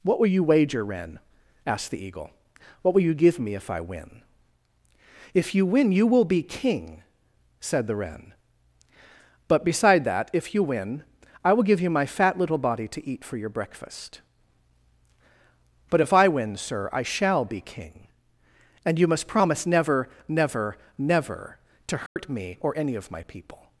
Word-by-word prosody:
"What 190 - +1
will 225 - +5
you 190 -2 +3
wager, 150 -7 +3
Wren?" 85 -6 -10 0.5
asked - - -4
the - - -8
Eagle. 95 -2 -13 0.5
"What 185 0 +2
will 195 -1 +5
you 165 -1 +2
give 170 +1 +4
me 110 -4 -5
if 100 - -11
I 80 - -5
win?" 85 -2 -14 1.1
"If 185 -3 +1
you 195 -1 +3
win 245 +4 +3
you 205 +5 +4
will 240 -1 +5
be 185 -4 +1
king," 80 - -5 0.6
said 120 - -2
the 115 - -3
Wren. 90 -7 -10 1.1
"But - - +3
beside 175 0 +5
that, - - -2
if 175 +4 -3
you 205 - +3
win 125 - -5 0.4
I 185 - +6
will 240 +4 +4
give 205 -3 +3
you 180 - 0
my 145 -4 +1
fat 185 +6 +2
little 165 -4 0
body 115 -4 -2
to 155 +6 -12
eat 130 - -8
for - - -11
your 110 -2 -7
breakfast. - - -11 1.7
But 170 - +3
if 160 - +2
I 190 +1 +9
win, 120 - -1
Sir, 100 0 -6
I 130 - -1
shall 190 - +1
be 110 -5 -9
king, - - -17 0.8
and 165 0 +1
you 180 - +6
must 160 -1 0
promise 190 -4 +1
never, 160 -7 +2 0.2
never, 130 -10 -1 0.2
never, 155 +1 -2 0.3
to - - -3
hurt - - -11
me 95 -9 -8
or 150 0 -3
any 145 -4 -2
of 100 -6 -9
my - - -12
people." - - -20
155 Hz, 175 wpm, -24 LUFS, 110-185 Hz, 1.7 s, I